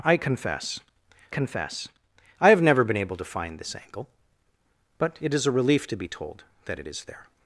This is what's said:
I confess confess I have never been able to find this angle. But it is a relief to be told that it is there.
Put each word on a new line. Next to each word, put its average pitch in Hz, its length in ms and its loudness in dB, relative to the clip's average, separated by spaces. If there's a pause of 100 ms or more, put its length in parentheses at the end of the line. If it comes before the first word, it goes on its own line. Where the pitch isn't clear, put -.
I 165 140 4
confess - 600 -4 (500)
confess - 600 -6 (520)
I 185 80 8
have 180 120 8
never 143 220 6
been 110 140 2
able 92 200 -2
to 87 80 -8
find 85 360 -8
this - 160 -12
angle. - 320 -14 (920)
But 165 220 -2
it 151 140 -2
is 139 120 0
a 143 40 4
relief 131 380 2
to 113 80 -4
be 90 120 -8
told 80 360 -12 (200)
that 90 140 -8
it 76 80 -14
is - 180 -12
there. - 240 -18 (160)